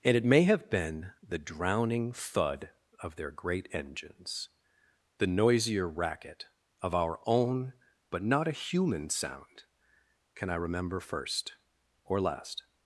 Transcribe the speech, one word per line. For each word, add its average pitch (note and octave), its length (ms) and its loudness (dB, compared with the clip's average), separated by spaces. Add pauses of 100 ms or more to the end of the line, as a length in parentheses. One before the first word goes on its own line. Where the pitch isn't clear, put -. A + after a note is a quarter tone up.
And B2 140 6
it A#2 80 2
may C#3 180 8
have F#3 260 4
been E2 420 -2 (160)
the F2 100 -4
drowning G#2+ 720 0
thud D2 580 -2 (300)
of D#2+ 160 -8
their D2+ 160 -8
great F2 400 -4
engines, - 800 -10 (720)
the G2+ 80 2
noisier G#2+ 600 4
racket D#2+ 600 -6 (340)
of F2+ 140 -2
our E2 300 0
own B2 480 2 (360)
but F2 120 -4
not C#3 260 2
a D#3+ 40 -2
human D3 580 -2
sound - 540 -8 (720)
can F#2+ 140 -6
I F2 60 -2
remember F2 440 -4
first - 540 -8 (500)
or F#2+ 160 0
last. F2 440 -2 (220)